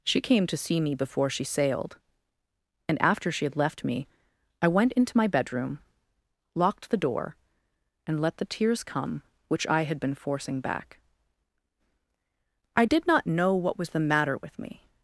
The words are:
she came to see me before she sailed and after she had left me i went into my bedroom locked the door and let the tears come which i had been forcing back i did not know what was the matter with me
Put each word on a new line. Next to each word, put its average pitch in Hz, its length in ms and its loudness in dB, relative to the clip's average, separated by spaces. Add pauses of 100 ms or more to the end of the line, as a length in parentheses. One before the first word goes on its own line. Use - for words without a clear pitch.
she - 180 0
came 208 260 4
to 156 100 -2
see 165 220 0
me 147 160 0
before 135 340 -2
she - 140 -4
sailed - 540 -2 (880)
and 160 140 0
after 180 300 2
she - 140 -4
had 139 100 -4
left 147 280 0
me 131 240 -4 (540)
i 170 60 4
went 202 260 4
into 247 240 2
my 220 100 4
bedroom 131 520 -2 (760)
locked 175 340 0
the 226 80 0
door 139 380 -2 (720)
and 156 140 -2
let 165 160 -2
the - 80 -4
tears 226 380 -2
come 139 400 -6 (240)
which - 200 -2
i 160 160 2
had 151 160 -4
been 139 160 -4
forcing 139 460 -6
back - 380 -6 (1800)
i 233 100 6
did 302 260 2
not 330 200 4
know 175 280 2
what 180 240 -2
was 170 120 -6
the 160 100 -2
matter 151 380 2
with - 200 -14
me - 260 -14 (180)